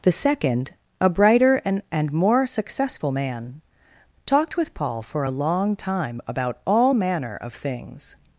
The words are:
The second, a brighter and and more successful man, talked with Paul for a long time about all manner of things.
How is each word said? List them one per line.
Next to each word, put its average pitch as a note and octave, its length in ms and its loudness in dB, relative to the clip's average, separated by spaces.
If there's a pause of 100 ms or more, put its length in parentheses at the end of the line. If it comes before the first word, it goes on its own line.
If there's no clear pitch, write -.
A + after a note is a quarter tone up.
The F3+ 80 6
second, C#3 600 0 (280)
a F#3 100 4
brighter A#3 540 4
and G3 280 -2
and D3+ 200 0
more G#3+ 360 2
successful A3 680 -2
man, C3 480 -4 (680)
talked D4+ 300 0
with E4 180 -2
Paul A#2+ 300 -4
for C#3+ 220 -4
a C3 80 -2
long F3 440 0
time D#3+ 520 -4
about B2 400 -4
all A#3+ 260 4
manner F3+ 460 0
of - 160 -8
things. B2 640 -8 (220)